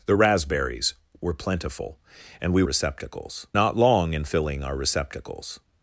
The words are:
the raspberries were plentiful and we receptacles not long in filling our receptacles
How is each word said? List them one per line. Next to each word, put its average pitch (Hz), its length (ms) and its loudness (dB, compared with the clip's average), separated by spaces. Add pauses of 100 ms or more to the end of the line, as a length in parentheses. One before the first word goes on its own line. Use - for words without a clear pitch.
the 101 100 4
raspberries 71 800 2 (240)
were 85 140 -2
plentiful 80 640 -6 (420)
and 87 120 0
we 92 100 6
receptacles - 880 -4
not 104 240 2
long 107 380 4
in 76 120 -2
filling 73 400 -2
our 67 140 -4
receptacles - 840 -4 (220)